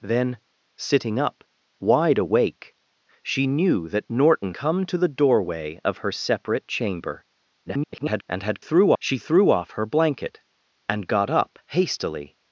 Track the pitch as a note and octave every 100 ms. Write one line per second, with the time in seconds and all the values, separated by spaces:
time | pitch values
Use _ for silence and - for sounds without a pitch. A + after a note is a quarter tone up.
0 | G#2+ A#2 B2+ B2 _ _ _ _ - C#3+
1 | A#2 A2 C#3+ _ _ _ _ _ G2 B2+
2 | E3 A2 E2+ A2+ G2+ _ - _ _ _
3 | _ _ - - C3+ C#3+ F#3 A2 E2 G2+
4 | - A#2+ D3+ D3+ G2 F2 D3 F3+ F#3 F3
5 | E3+ C3+ C#3+ A#2 F2 E2 D#2 E2 F#2+ G2
6 | G2+ - - A2 - A2 - - A2 F2+
7 | D#2 D2 _ _ _ _ - C#3 D3 -
8 | G2+ G#2 - F#2+ G#2 G#2 - E3 G3+ A#2+
9 | - C3 - E3+ F#3+ F#2+ F2 - A2 D3+
10 | D#3+ C#3 E2 - _ _ _ _ - G#2+
11 | F2+ G#2+ G2+ D#3 - _ _ E3 F3+ -
12 | F2 D#2 D2 _ _